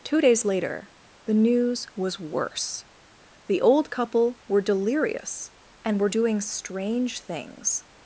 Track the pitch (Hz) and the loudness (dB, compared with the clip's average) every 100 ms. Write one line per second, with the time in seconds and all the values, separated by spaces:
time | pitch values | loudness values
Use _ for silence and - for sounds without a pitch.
0 | - 311 285 226 208 190 156 80 - - | 0 4 4 4 2 0 -2 -6 -12 -20
1 | - - - 214 220 240 240 240 - - | -20 -12 0 4 4 4 2 -2 -8 -6
2 | 185 185 156 143 - - - - - - | -6 -6 -6 -4 -4 -6 -8 -10 -14 -20
3 | - - - - - 196 214 285 294 - | -20 -20 -20 -20 -2 4 6 6 2 -4
4 | 233 233 233 247 - 202 196 196 202 294 | -2 2 0 -2 0 0 2 0 0 0
5 | - - - - - _ - - 220 202 | -2 -4 -8 -12 -14 _ -20 -8 -4 0
6 | 202 220 226 214 202 - - 190 196 240 | 0 2 0 0 -4 -10 -8 -6 -4 -2
7 | 247 - - - - - 196 - - - | -2 -6 -8 -10 -10 -8 -6 -6 -10 -20